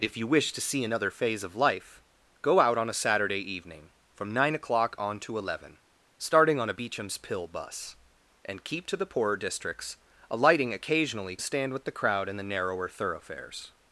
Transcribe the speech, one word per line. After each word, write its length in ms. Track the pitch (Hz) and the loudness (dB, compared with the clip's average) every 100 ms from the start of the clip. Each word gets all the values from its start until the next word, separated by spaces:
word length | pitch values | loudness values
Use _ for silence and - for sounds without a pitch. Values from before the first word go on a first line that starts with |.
If 160 | 107 113 | -4 -4
you 80 | |
wish 260 | 113 151 139 | 2 4 2
to 80 | - | -4
see 220 | - 139 | -2 -2
another 280 | 113 113 98 | 0 0 -2
phase 320 | - 120 110 | 0 0 0
of 120 | 95 | -6
life, 460 | 101 135 95 - - _ _ _ _ | 2 2 2 -8 -20 _ _ _ _
go 180 | 139 185 | 4 6
out 200 | 127 117 | 6 4
on 100 | 113 | 0
a 100 | 107 | 0
Saturday 380 | 120 107 101 98 | 2 2 2 -2
evening, 540 | 98 92 87 78 78 _ _ | -4 -8 -10 -18 -20 _ _
from 180 | - 101 | -10 -4
nine 220 | 117 143 | 2 2
o'clock 400 | 156 - 117 117 - | 0 0 2 2 -2
on 220 | 104 104 | -6 -4
to 180 | - 110 | -6 -6
eleven, 400 | 95 80 76 76 _ _ _ _ | -4 -6 -10 -20 _ _ _ _
starting 420 | - 160 160 147 | 4 6 6 4
on 120 | 110 | 0
a 20 | |
Beecham's 480 | 95 120 - 101 - | -2 -6 -6 -8 -8
Pill 300 | - 101 85 | -6 -6 -4
'bus, 480 | 85 - - - - - _ _ _ | -8 -8 -10 -12 -16 -20 _ _ _
and 180 | - 98 | -12 -10
keep 240 | - 165 - | -6 -8 -6
to 100 | 185 | -4
the 140 | - | -2
poorer 260 | - 107 98 | 2 2 2
districts, 600 | 95 - 90 - - - _ _ - | -2 -4 -6 -6 -10 -12 _ _ -8
alighting 420 | 113 143 165 123 | 4 6 6 2
occasionally 640 | 98 - 160 147 110 95 92 | -4 0 2 2 -2 -6 -6
stand 320 | - 143 135 | -4 -2 -2
with 140 | 131 - | -4 -6
the 120 | - | 0
crowd 300 | 117 101 98 | 2 2 0
in 80 | 101 | -4
the 80 | |
narrower 460 | 98 98 92 92 90 | -4 -2 0 -2 -4
thoroughfares. 840 | - 101 82 - 69 62 - - _ _ | -2 -4 -4 -8 -14 -12 -14 -16 _ _